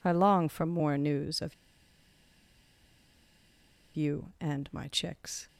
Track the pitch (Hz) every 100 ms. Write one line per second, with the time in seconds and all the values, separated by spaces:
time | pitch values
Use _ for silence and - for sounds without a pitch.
0 | 185 170 196 190 160 - 165 170 151 143
1 | 147 143 147 - 151 - _ _ - _
2 | _ _ _ - _ - _ _ - _
3 | _ _ _ _ _ _ _ _ _ 160
4 | 147 147 - - 156 143 143 156 143 -
5 | - - - - -